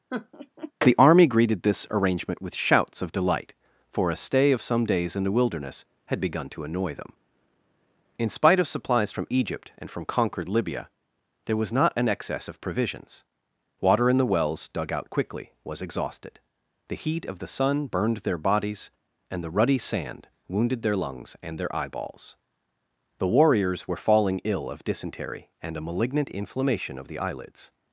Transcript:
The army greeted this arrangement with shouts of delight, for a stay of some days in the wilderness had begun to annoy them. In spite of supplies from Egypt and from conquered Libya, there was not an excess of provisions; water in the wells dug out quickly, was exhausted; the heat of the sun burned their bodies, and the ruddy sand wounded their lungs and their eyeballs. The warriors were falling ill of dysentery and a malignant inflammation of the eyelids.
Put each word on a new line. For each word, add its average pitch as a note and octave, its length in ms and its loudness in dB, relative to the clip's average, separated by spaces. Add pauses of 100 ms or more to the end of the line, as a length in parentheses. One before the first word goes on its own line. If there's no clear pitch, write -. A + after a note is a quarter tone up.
(840)
The B2 140 6
army D#3+ 300 8
greeted A2+ 340 2
this - 300 2
arrangement F#2+ 500 0
with F#2 140 -8
shouts - 480 2
of E2+ 80 -6
delight, F#2 420 0 (380)
for F2+ 180 2
a D#2+ 60 0
stay C#3 360 2
of B2 120 0
some A#2 200 0
days F2+ 320 0
in G2 60 0
the G2 100 0
wilderness E2+ 540 -2 (200)
had G#2 140 -4
begun D#2+ 300 -4
to D#2 140 -8
annoy E2 320 -4
them. - 180 -14 (1040)
In A2+ 120 0
spite F3+ 300 4
of E3+ 80 0
supplies A#2+ 440 0
from - 180 -4
Egypt B2 500 -2
and F2 120 -12
from - 160 -8
conquered G2+ 420 0
Libya, F2 400 -2 (560)
there A2 120 0
was G#2+ 160 -2
not C#3 240 2
an A#2+ 120 2
excess - 400 -2
of - 140 -10
provisions; - 640 -6 (560)
water G#2+ 280 4
in B2+ 100 4
the B2+ 120 2
wells D#2+ 380 0
dug D#2+ 240 -4
out - 180 -6
quickly, - 400 -6 (140)
was D#2 180 -6
exhausted; - 560 -6 (480)
the - 80 -6
heat D#3+ 300 -6
of F#2 160 -8
the F#2 100 -6
sun C#3+ 360 0
burned G#2+ 320 0
their F#2 200 -2
bodies, G#2 540 -2 (360)
and F2+ 140 -4
the E2 80 -6
ruddy A#2+ 280 2
sand C#2+ 500 -4 (180)
wounded A2+ 360 0
their G#2+ 120 2
lungs C2+ 480 -4
and D#2+ 160 -8
their - 160 -4
eyeballs. - 640 -8 (800)
The F#2+ 100 -2
warriors G#2 600 2
were F2 180 -4
falling G#2 380 4
ill D#2 260 -2
of D#2 140 -10
dysentery D2+ 640 -6 (120)
and E2 160 -6
a D#2 100 -6
malignant B2 440 -2
inflammation G#2 680 -4
of C2+ 100 -14
the D2+ 100 -8
eyelids. - 540 -8 (200)